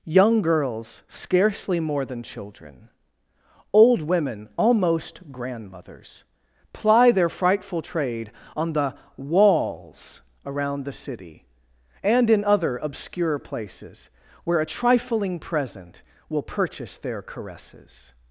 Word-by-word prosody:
Young 195 Hz, +7 st, +5 dB
girls 125 Hz, -, -2 dB
scarcely 185 Hz, -1 st, 0 dB
more 145 Hz, -4 st, -2 dB
than 125 Hz, -2 st, -8 dB
children, 80 Hz, -, -14 dB, 0.8 s
old 225 Hz, +1 st, +7 dB
women 145 Hz, -, -2 dB
almost 180 Hz, -, +1 dB
grandmothers, 115 Hz, -8 st, -11 dB, 0.5 s
ply 230 Hz, +3 st, +6 dB
their 180 Hz, -6 st, +2 dB
frightful 185 Hz, -1 st, -1 dB
trade 120 Hz, -10 st, -4 dB, 0.2 s
on 160 Hz, +2 st, -2 dB
the 145 Hz, -3 st, -1 dB, 0.2 s
"walls" 185 Hz, +9 st, +1 dB, 0.2 s
around 140 Hz, 0 st, -4 dB
the 140 Hz, -, -7 dB
city, 95 Hz, -, -12 dB, 0.5 s
and 235 Hz, +3 st, +3 dB
in 210 Hz, -2 st, +4 dB
other 200 Hz, -11 st, +2 dB
obscure 150 Hz, +2 st, -3 dB
places, 105 Hz, -7 st, -11 dB, 0.4 s
where 170 Hz, -1 st, +2 dB
a -, -, -1 dB
trifling 225 Hz, +1 st, +1 dB
present 130 Hz, -, -6 dB, 0.3 s
will -, -, -2 dB
purchase -, -, -5 dB
their -, -, -6 dB
caresses. -, -, -14 dB
160 Hz, 110 wpm, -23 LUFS, 125-195 Hz, 0.8 s, old